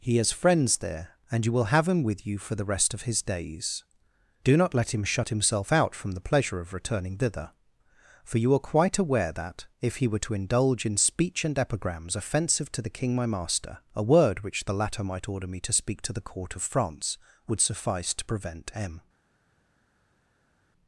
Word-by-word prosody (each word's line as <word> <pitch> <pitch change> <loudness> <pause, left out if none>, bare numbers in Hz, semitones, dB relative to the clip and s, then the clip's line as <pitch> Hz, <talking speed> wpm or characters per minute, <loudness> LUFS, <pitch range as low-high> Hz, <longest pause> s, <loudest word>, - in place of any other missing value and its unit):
He 120 -1 +2
has 115 -3 +4
friends 160 - +4
there, 80 +3 -9
and 115 -3 -1
you 115 - +2
will 125 +4 +2
have 160 +2 +5
him 185 -3 +3
with 110 -6 -3
you 100 -1 -5
for 105 +3 -6
the 105 -2 -5
rest 100 +2 +3
of 105 - -10
his 115 -3 +1
days; 85 -5 -5 0.6
do 130 +3 +7
not 180 -2 +4
let 120 0 0
him 105 - -2
shut 115 +4 0
himself 105 -1 +2
out 160 -1 +4
from 100 - -7
the 90 0 -10
pleasure 130 -11 +2
of 90 +2 -12
returning 95 0 -5
thither, 125 -7 -3 0.7
for 115 - -1
you 120 +4 +3
are 140 - +3
quite 165 +6 +3
aware 135 - +1
that, - - -10
if 120 -2 -2
he 130 - +2
were 110 -2 -2
to - - -5
indulge 120 +4 +1
in 105 -2 -3
speech 165 - +3
and 145 -3 -1
epigrams 90 -8 -3
offensive 150 - +1
to - - -4
the 115 - -7
king 125 0 -3
my 125 -1 0
master, 95 -7 -2
a - - -4
word 130 - +6
which 100 -2 -5
the 105 - -3
latter 105 +2 -3
might 95 +1 -7
order 95 -1 -6
me 90 0 -9
to 90 - -5
speak - - +2
to - - -4
the - - -9
court 90 -1 -10
of - - -5
France - - -2 0.3
would - - +1
suffice 90 -1 +1
to - - -5
prevent 90 -7 -7
M. 90 -6 -9
110 Hz, 205 wpm, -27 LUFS, 95-130 Hz, 0.7 s, do